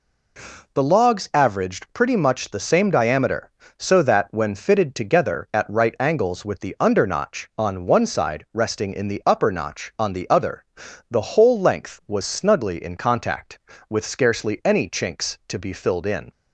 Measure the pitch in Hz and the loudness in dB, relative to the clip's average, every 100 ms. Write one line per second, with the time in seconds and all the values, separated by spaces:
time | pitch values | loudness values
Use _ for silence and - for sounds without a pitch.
0 | _ _ _ - - - _ - 139 196 | _ _ _ -20 -20 -20 _ -2 2 4
1 | 240 208 - 147 131 98 92 92 - - | 4 2 0 4 4 2 -6 -8 -14 -2
2 | 247 240 139 127 - - - 165 202 151 | 0 2 2 0 -6 -8 0 2 4 2
3 | 113 135 117 85 - _ - _ - 185 | 2 2 0 -2 -8 _ -20 _ 2 4
4 | 127 101 - 107 107 101 - 202 156 - | 6 2 2 -2 -2 -2 0 2 2 -4
5 | 104 175 120 73 - 107 - 107 117 - | 2 2 2 -4 -2 -2 0 0 0 0
6 | 135 156 92 90 104 98 98 - 196 214 | -2 0 -2 -4 -8 -8 -8 -2 2 2
7 | 110 76 71 - - - 107 95 90 190 | 2 -2 -6 -12 -14 -4 -4 -4 2 2
8 | 226 - 78 76 _ 107 110 - 98 - | 2 -2 -4 -6 _ -4 -2 -2 -6 -4
9 | 101 101 - 214 127 87 73 - - - | -6 -2 0 2 0 -2 -8 -10 -16 -6
10 | 107 92 - 175 113 - _ - - - | -4 -4 0 2 0 -8 _ -20 -20 -20
11 | _ 156 - - 233 233 175 90 - - | _ -4 0 4 4 6 0 0 -8 -20
12 | - 104 - - 196 196 104 85 87 87 | -6 -6 -6 -2 0 2 0 -6 -8 -4
13 | 120 120 - 69 _ - _ - _ 107 | -2 -2 -2 -6 _ -20 _ -20 _ -4
14 | - - 123 110 110 107 190 208 101 - | -4 0 0 0 -4 -2 0 0 -2 -6
15 | 101 73 - - - 104 95 92 117 90 | -6 -6 -10 -10 -10 -8 -8 -4 -2 -2
16 | 95 92 60 _ _ | -4 -6 -8 _ _